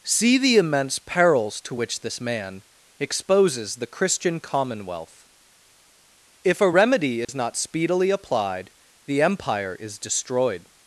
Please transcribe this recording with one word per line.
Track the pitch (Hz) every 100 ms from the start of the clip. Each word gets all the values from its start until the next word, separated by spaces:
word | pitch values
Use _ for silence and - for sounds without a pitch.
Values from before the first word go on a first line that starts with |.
See | - - 233 254
the | 262 226
immense | 165 143 135 -
perils | - 180 175 139 107 -
to | -
which | 120 113 -
this | 113 -
man | 120 117 95 95 _ _ _ _
exposes | 143 - - 196 190 127 107 120
the | 120
Christian | - 185 - 180 165
commonwealth. | - 139 123 110 95 85 82 - _ _ _ _ _ _ _ _ _ _ _ _
If | 185 175
a | 196
remedy | 175 226 262 143 117
is | 120
not | 135 117 -
speedily | - 160 165 180 185
applied, | 196 - 123 98 92 95 _ _ _ -
the | 139
empire | 160 196 - 104 95 90
is | 107 104
destroyed. | 107 - - 127 127 90 - _